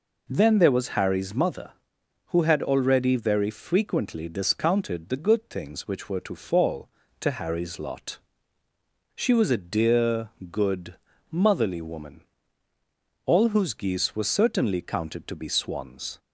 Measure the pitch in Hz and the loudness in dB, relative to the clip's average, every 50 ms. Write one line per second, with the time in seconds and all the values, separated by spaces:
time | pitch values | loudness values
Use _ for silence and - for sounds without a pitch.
0 | _ _ _ _ _ - 123 147 214 226 214 202 180 147 123 127 123 - - 110 | _ _ _ _ _ -6 2 4 4 6 6 6 6 6 6 4 0 0 -2 0
1 | 98 95 95 95 95 95 98 120 87 78 - - - - _ _ _ _ _ _ | 2 2 2 0 -2 -2 -2 0 0 0 -2 -6 -14 -14 _ _ _ _ _ _
2 | _ _ _ _ _ _ - 175 156 160 156 143 - - 139 139 127 131 131 131 | _ _ _ _ _ _ 0 2 4 4 2 2 2 0 2 2 4 4 2 4
3 | 127 127 127 120 107 110 104 104 101 107 - - - - 170 202 220 - - 156 | 4 2 0 2 2 0 2 2 0 -2 -4 -8 -6 0 0 0 0 0 -2 -2
4 | 110 - - 80 80 82 82 92 95 - - - - 160 190 208 - - 90 85 | -2 -4 -6 -8 -8 -6 -4 -4 -2 -2 -2 0 0 0 0 0 -2 -4 -6 -6
5 | 82 92 127 139 156 196 226 226 _ _ - 98 78 71 76 - - - 98 - | -4 -6 -6 -2 2 2 2 2 _ _ -8 -8 -8 -8 -10 -12 -6 -6 -6 -6
6 | - - 98 92 - - 95 - - - 170 180 160 104 73 67 - _ _ _ | -6 -6 -6 -6 -6 -8 -12 -12 -6 0 2 2 2 2 -2 -6 -10 _ _ _
7 | _ _ _ _ - 147 127 - 87 82 82 85 87 87 - - 76 69 64 64 | _ _ _ _ -4 -4 -4 -4 -6 -4 -4 -4 -4 -6 -8 -8 -8 -8 -8 -10
8 | _ - - - _ _ _ _ _ _ _ _ _ _ _ _ _ _ _ _ | _ -16 -16 -16 _ _ _ _ _ _ _ _ _ _ _ _ _ _ _ _
9 | _ _ _ - - - 247 233 220 151 127 101 87 85 92 107 113 117 120 120 | _ _ _ -4 0 2 2 2 4 2 0 -2 -2 -2 0 2 4 4 4 4
10 | 117 117 117 113 113 107 _ _ 98 87 87 104 104 98 98 92 87 95 95 _ | 2 2 0 -2 -4 -10 _ _ -16 -8 -2 0 2 2 0 -2 -6 -14 -18 _
11 | _ _ _ _ _ _ 160 170 196 214 196 147 117 98 90 85 82 80 82 78 | _ _ _ _ _ _ -2 2 2 2 4 2 0 -2 -2 -6 -6 -8 -8 -10
12 | 76 73 73 82 _ _ _ _ _ _ _ _ _ _ _ _ _ _ _ _ | -10 -12 -16 -20 _ _ _ _ _ _ _ _ _ _ _ _ _ _ _ _
13 | _ _ _ _ _ - 147 190 233 226 208 214 196 147 - - 101 95 92 92 | _ _ _ _ _ 2 4 4 4 4 2 2 0 0 -4 -4 -2 -2 -2 -2
14 | - - - 107 104 - - - 214 240 208 202 139 107 95 90 - - - 90 | -4 -4 -4 -4 -4 -2 0 2 0 2 2 0 0 0 0 -2 -4 -4 -4 -4
15 | 82 80 - 87 78 - 95 78 80 73 - - - - 80 71 69 65 65 65 | -4 -6 -8 -12 -10 -10 -10 -8 -8 -6 -6 -6 -4 -4 -8 -8 -8 -10 -14 -14
16 | - - - _ _ _ | -14 -14 -14 _ _ _